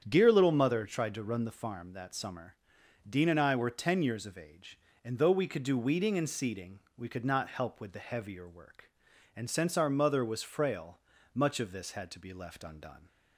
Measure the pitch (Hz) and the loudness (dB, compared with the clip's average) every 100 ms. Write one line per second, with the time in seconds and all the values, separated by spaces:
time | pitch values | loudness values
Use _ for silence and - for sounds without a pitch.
0 | 104 147 233 214 180 147 135 117 107 - | 4 8 10 10 8 6 4 2 -2 -4
1 | 110 107 104 117 113 - 113 95 90 92 | -4 -4 -4 -2 -2 -6 -8 -8 -12 -14
2 | 92 - 104 87 87 _ _ _ _ _ | -12 -10 -8 -10 -16 _ _ _ _ _
3 | 104 135 165 156 143 131 120 - 170 185 | -2 2 4 4 4 2 -2 -2 0 2
4 | 143 107 104 92 76 82 - - _ _ | 0 -2 -8 -14 -18 -20 -20 -20 _ _
5 | 120 123 160 190 185 147 131 131 117 170 | -10 2 4 4 0 -4 0 0 2 0
6 | 214 190 156 - 127 98 90 98 _ - | 0 0 -2 -2 -4 -4 -12 -18 _ -12
7 | 117 123 127 135 - - 120 - 107 95 | -8 -4 0 0 -2 -4 -4 -4 -14 -12
8 | - 120 101 90 87 85 - - _ _ | -8 -8 -8 -12 -14 -18 -20 -20 _ _
9 | _ _ _ - 123 - 170 175 151 139 | _ _ _ -10 -4 -2 0 2 2 4
10 | 147 139 117 110 - - 147 95 82 87 | 4 2 0 -4 -6 -2 -2 -2 -10 -18
11 | _ _ _ 120 143 - 107 92 87 - | _ _ _ 0 0 0 -6 -6 -8 -10
12 | 90 90 92 92 87 - 82 78 78 67 | -10 -12 -14 -12 -12 -12 -14 -14 -16 -20
13 | 78 _ _ | -20 _ _